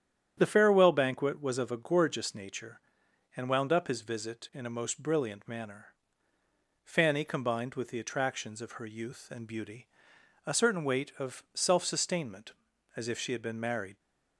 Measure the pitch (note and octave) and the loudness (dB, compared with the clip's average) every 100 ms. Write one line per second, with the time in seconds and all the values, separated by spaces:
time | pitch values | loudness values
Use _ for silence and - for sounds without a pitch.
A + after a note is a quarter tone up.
0 | _ _ _ - E3 G#3+ G#3+ G3 F#3 C#3+ | _ _ _ 2 4 8 8 10 8 8
1 | C3 B2+ C#3 D3 C#3 B2 A#2+ A#2+ - F3 | 0 0 -2 -2 -4 -2 -4 -6 2 4
2 | D#3 A#2 - A2 G2 - A2+ A#2 _ _ | 4 0 -6 -8 -12 -12 -14 -20 _ _
3 | _ _ _ - B2+ C3 C#3 E3+ E3+ A#2 | _ _ _ -8 2 2 4 2 2 -4
4 | G#2+ A2+ A2+ A#2 - C#3+ A#2+ A#2 A#2 - | -4 -6 -6 -10 -14 -10 -8 -6 -6 -6
5 | C#3 D#3 A#2+ G2+ - A#2 G#2+ G2+ - _ | 0 0 0 -6 -10 -10 -10 -14 -20 _
6 | _ _ _ _ _ _ _ _ - - | _ _ _ _ _ _ _ _ -2 2
7 | D#3+ C#3+ D3+ D3 A#2+ A#2 B2 C3 A#2 A#2+ | 4 2 -2 -2 -2 -2 -4 -6 -6 -6
8 | - C#3+ C3+ - A2 G#2+ A#2 - A2 A2 | -6 -2 -2 -4 -12 -12 -12 -12 -12 -8
9 | A#2 C3 - A#2+ A2+ A2 G2+ A#2+ _ _ | -10 -10 -14 -14 -10 -8 -8 -14 _ _
10 | _ - _ _ - D3 A#3 F#3 C#3+ C3 | _ -20 _ _ -4 0 0 0 0 -2
11 | C#3 - C3 - _ - - F3+ - D#3 | -2 -8 -8 -8 _ -4 2 2 2 -4
12 | - F3+ C3 F#2+ - _ _ _ _ - | -2 -2 -4 -12 -18 _ _ _ _ -8
13 | A#2 A2+ - A#2+ A2+ A2+ A#2 A#2 G2 G2+ | -6 -4 -4 -4 -4 -4 -4 -4 -6 -14
14 | _ _ _ | _ _ _